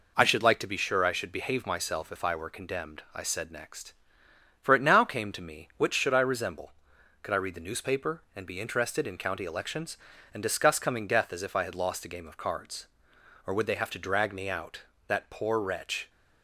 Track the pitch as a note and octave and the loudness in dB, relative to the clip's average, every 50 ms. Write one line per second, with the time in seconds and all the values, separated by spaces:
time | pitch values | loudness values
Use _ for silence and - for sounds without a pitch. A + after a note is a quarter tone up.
0 | _ _ _ - B2 A2+ - A2 A2 A2+ A2 - - G2 G2+ F2+ - - G#2 F#2+ | _ _ _ 4 6 6 6 6 6 6 6 6 0 -6 -4 -4 -2 0 2 4
1 | F2+ F2+ F2 - - F#2 F#2 F#2+ - - C3 B2 - G2 F2+ F2 - - F2 D#2+ | 4 2 2 0 -6 -6 -8 -6 -4 -2 -2 -2 0 -2 -2 -2 -2 -4 -4 -4
2 | D#2+ - F2 - - F2 E2+ D#2+ D#2+ E2 - - F#2+ E2+ G2 F2+ D#2+ D#2 D#2 D2+ | -4 -8 -8 -4 -2 -2 -2 -2 -6 -10 -10 -12 -10 -6 -6 -6 -6 -8 -12 -18
3 | - - - E2+ E2+ - - F2 E2 E2 E2+ D2+ - - - - - - - _ | -18 -14 -12 -8 -6 -4 -4 -4 -6 -8 -10 -16 -16 -14 -16 -16 -16 -16 -20 _
4 | _ _ _ _ _ - - - _ _ _ _ _ - C3+ B2+ C3 D3+ F3+ G#3+ | _ _ _ _ _ -20 -20 -20 _ _ _ _ _ 6 6 6 8 8 8 8
5 | A#3+ - - B2+ G#2+ G2+ F#2+ - F2 E2 D#2 D2+ E2 _ - _ C#3 - - - | 6 4 -2 -4 -6 -6 -8 -10 -12 -12 -14 -16 -18 _ 0 _ 0 2 2 0
6 | - C#3+ C3 C3 C3 C3 C3 A2+ A2+ F#2+ E2 - D2 - - - _ _ - _ | 2 4 4 4 4 4 2 0 -2 -4 -6 -8 -16 -18 -20 -20 _ _ -20 _
7 | - _ _ _ - - G#2 G2 F#2+ F#2+ E2 E2 E2 F2+ A#2+ - - - C3+ C3+ | -20 _ _ _ -4 0 0 2 2 0 -6 -8 -8 -8 -8 -6 -2 -2 -2 0
8 | - D#3 D#3+ E3 _ _ _ G2+ F#2+ F2+ F#2 F2+ - - - B2 A#2+ - - - | -2 -4 -6 -6 _ _ _ -12 -10 -8 -8 -8 -8 -2 0 0 0 2 0 -2
9 | D3 A#2 F#2 - - F#2+ F#2+ G2 G2+ E2+ D#2+ F#2 G2 - - D3+ E3 - - - | -2 -2 -6 -4 -4 -4 -4 -2 -4 -4 -4 -4 -6 -4 -6 -6 -8 -8 -12 -16
10 | - - - - - - - G#2+ G#2 A2 - - - - - - - D3+ B2+ A2+ | -18 -20 -20 -20 -20 -14 -10 -4 -2 -2 0 6 6 6 6 6 -2 -2 -2 -2
11 | G#2+ F#2+ A#2 A2+ - - F#2 F2 G2 F#2+ - G2 F2+ F#2 E2+ F2 F2+ F#2 F#2 - | -2 2 2 2 2 2 -6 -8 -6 -2 -2 -2 -2 -2 -2 -2 -2 -2 -2 -4
12 | - - E2+ F2 E2+ D#2 - - - F#2+ E2+ D#2 - - - - - _ _ _ | -10 -10 -10 -10 -12 -14 -14 -6 -4 -4 -4 -4 -6 -10 -12 -12 -12 _ _ _
13 | _ _ _ - - - - - _ - F#2+ G#2 A2 G#2 G2+ E2+ A2 - - F#2+ | _ _ _ -20 -20 -20 -20 -12 _ -2 0 0 2 2 2 0 0 -4 -4 -8
14 | F2 F#2+ F#2+ G2+ G#2+ G#2 G2 F#2+ F#2+ G2 F#2 E2+ E2+ - - - - _ _ _ | -2 0 2 2 2 2 -2 -6 -4 -4 -4 -4 -6 -10 -14 -18 -18 _ _ _
15 | _ - G#2 - - _ - - G#2 A2 A2+ A2+ G2+ F#2 F2+ E2+ - - - - | _ -2 -2 -2 -2 _ -10 -4 0 0 2 2 2 0 -4 -4 -4 -6 -6 -8
16 | - - _ _ _ _ _ _ | -8 -12 _ _ _ _ _ _